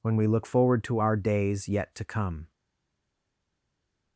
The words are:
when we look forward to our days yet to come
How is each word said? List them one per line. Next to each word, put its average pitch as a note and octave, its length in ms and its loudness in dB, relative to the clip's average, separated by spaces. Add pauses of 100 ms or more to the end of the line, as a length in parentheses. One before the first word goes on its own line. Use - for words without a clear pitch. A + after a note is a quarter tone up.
when A2+ 140 0
we G#2+ 120 2
look A2 200 0
forward B2+ 380 2
to A#2 160 -2
our A2 180 2
days G2+ 520 0
yet G2+ 280 -4
to G#2 100 -8
come E2+ 420 -4 (1700)